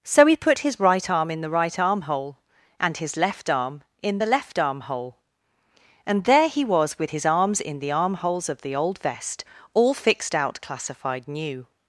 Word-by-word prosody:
So 290 - +8
he 320 +1 +7
put 300 -2 +2
his 280 -7 -1
right 185 -1 +4
arm 165 -2 +1
in 160 0 -5
the 155 - -6
right 170 +1 0
armhole 155 -8 -1 0.4
and 175 -4 0
his 160 -1 -6
left 185 +3 -1
arm 135 +3 -2 0.2
in 205 +1 -2
the 220 - 0
left 265 +5 0
armhole. 130 -3 -4 0.9
And 205 -2 0
there 295 +6 +7
he 290 -2 -1
was 165 - +1
with 155 -1 -3
his 155 0 -5
arms 190 +6 +3
in 150 -2 -7
the 145 +1 -4
armholes 175 +1 -1
of - - -6
the 135 -1 -6
old 170 +7 -2
vest - - -5 0.3
all 240 +5 +5
fixed 220 -5 +1
out - - -1
classified 130 -2 -7
new. 145 -4 -8
170 Hz, 185 wpm, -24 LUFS, 145-205 Hz, 0.9 s, So